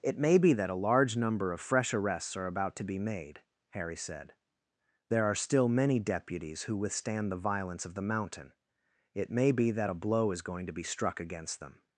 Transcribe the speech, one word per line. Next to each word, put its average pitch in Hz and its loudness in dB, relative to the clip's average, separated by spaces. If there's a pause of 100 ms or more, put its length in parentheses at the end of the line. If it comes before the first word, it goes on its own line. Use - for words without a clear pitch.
"It - 0
may 156 6
be 175 8
that 98 2
a 92 -2
large 113 4
number 110 0
of 85 -8
fresh 127 2
arrests 98 -2
are 92 -4
about 92 -2
to - -6
be 98 -4
made," 95 -6 (280)
Harry 82 -6
said. 73 -12 (760)
"There 113 4
are 104 4
still 131 2
many 127 4
deputies 85 -4
who 113 -2
withstand 104 -4
the 92 -4
violence 92 -2
of 90 -10
the 95 -6
Mountain. 101 -4 (600)
It 98 -4
may 127 4
be 120 4
that 104 0
a 92 -2
blow 107 0
is 87 -4
going 90 -6
to 82 -8
be 85 -8
struck - -4
against 82 -10
them." 69 -18 (160)